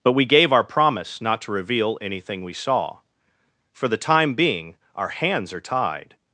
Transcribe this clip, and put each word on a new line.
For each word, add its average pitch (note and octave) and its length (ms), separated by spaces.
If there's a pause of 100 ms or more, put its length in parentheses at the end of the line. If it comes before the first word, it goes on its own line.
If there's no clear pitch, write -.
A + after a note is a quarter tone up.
"But B2 100
we C3+ 120
gave D3 260
our A#2+ 120
promise C3+ 580
not A2 220
to - 80
reveal G#2+ 500
anything G2 420
we F2+ 100
saw. G2 460 (720)
For - 160
the A2 100
time D#3 360
being, G2 420 (200)
our G2 140
hands C#3+ 440
are F2 80
tied." F2 560 (180)